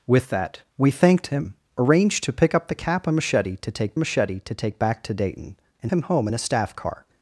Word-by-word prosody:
With 130 +1 +4
that, 95 -1 -4 0.2
we 135 +1 +5
thanked 180 +6 +5
him, 140 -9 -4 0.2
arranged 170 +11 +4
to - - -2
pick 165 -1 +3
up 165 0 +2
the - - -4
cap 170 +1 -2
and 160 - +2
machete 100 -11 +1
to 110 - -8
take 105 -1 -4
machete 100 -11 0
to 115 - -9
take 110 -1 -5
back 110 0 -1
to 110 - -5
Dayton, 95 -2 -6 0.2
and 115 - -6
him 170 -3 +1
home 170 - 0
in 110 - -2
a - - -3
staff 110 - -1
car. - - -8
125 Hz, 235 wpm, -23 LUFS, 105-165 Hz, 0.2 s, we